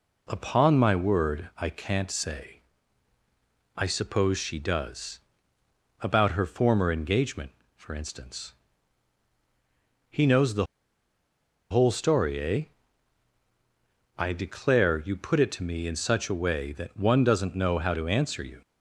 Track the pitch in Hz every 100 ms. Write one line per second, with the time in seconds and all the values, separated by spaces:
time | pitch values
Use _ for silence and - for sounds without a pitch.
0 | _ _ - 98 - 117 151 143 117 95
1 | 95 95 78 76 85 - 82 - - 98
2 | 95 - 87 69 - - _ _ _ _
3 | _ _ _ _ _ _ _ - 95 -
4 | 101 107 95 95 - 80 76 82 64 -
5 | - - _ _ _ _ _ _ _ _
6 | 101 110 104 85 90 - 120 110 87 80
7 | 80 104 135 - 71 _ _ _ - 76
8 | 76 - 62 - - _ _ _ _ _
9 | _ _ _ _ _ _ _ _ _ _
10 | _ - 147 127 139 104 92 _ _ _
11 | _ _ _ _ _ _ _ 113 123 -
12 | - 151 78 71 76 113 151 _ _ _
13 | _ _ _ _ _ _ _ _ _ _
14 | _ - 90 87 95 - - 127 90 80
15 | 78 98 - 156 123 - 87 85 85 82
16 | - 113 - 90 90 76 69 73 87 -
17 | 101 131 120 101 95 90 92 87 87 82
18 | 80 107 147 - 65 62 _ _